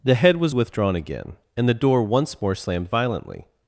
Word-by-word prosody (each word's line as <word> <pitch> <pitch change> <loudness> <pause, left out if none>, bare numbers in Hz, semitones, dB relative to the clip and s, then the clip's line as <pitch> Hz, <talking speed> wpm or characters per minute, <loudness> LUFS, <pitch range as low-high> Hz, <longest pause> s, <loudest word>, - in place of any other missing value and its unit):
The 130 -1 +5
head 180 +7 +5
was 165 -5 -1
withdrawn 110 -5 0
again, 85 -4 -8 0.2
and 120 +1 +1
the 120 - +5
door 125 +1 +2
once 125 +8 -1
more 95 -2 -1
slammed 90 -2 -5
violently. 115 -2 -4
120 Hz, 195 wpm, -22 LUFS, 100-130 Hz, 0.2 s, The